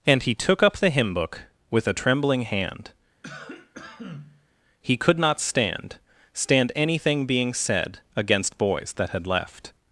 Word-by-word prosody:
And 135 -4 +5
he 125 - +1
took 185 - +1
up 205 - +5
the 195 - +3
hymn 125 - +1
book 85 -2 -5 0.3
with 115 -1 0
a - - +2
trembling 135 0 +1
hand. 100 -6 -5 1.9
He 125 - +1
could 175 +6 +3
not 155 -2 +2
stand - - -1 0.3
stand 130 -3 +2
anything 150 -2 0
being 125 -1 0
said - - -2
against - - 0
boys - - -2
that - - -2
had 95 -2 -6
left. 90 0 -4
130 Hz, 145 wpm, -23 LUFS, 115-150 Hz, 1.9 s, And